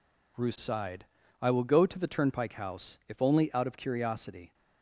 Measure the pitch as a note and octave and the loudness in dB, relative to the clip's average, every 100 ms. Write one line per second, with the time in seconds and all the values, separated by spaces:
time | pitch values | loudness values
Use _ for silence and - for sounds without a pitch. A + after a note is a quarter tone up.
0 | _ _ _ - A#2+ - - A2 G2 F#2 | _ _ _ -4 -4 -4 -6 -4 -4 -10
1 | - _ _ _ B2 B2 B2 D3 F#3 F#3 | -16 _ _ _ 0 2 6 6 6 0
2 | F3+ - C#3 C3 A2+ - G2 F2 - - | -4 0 0 0 -6 -6 -10 -8 -12 -16
3 | - G#2+ C3 D#3 D#3 B2 B2+ - C3+ A#2+ | -16 -2 4 4 4 0 -2 -4 -6 -2
4 | A#2 A2+ - F#2 F2 _ _ _ | -2 -4 -10 -14 -18 _ _ _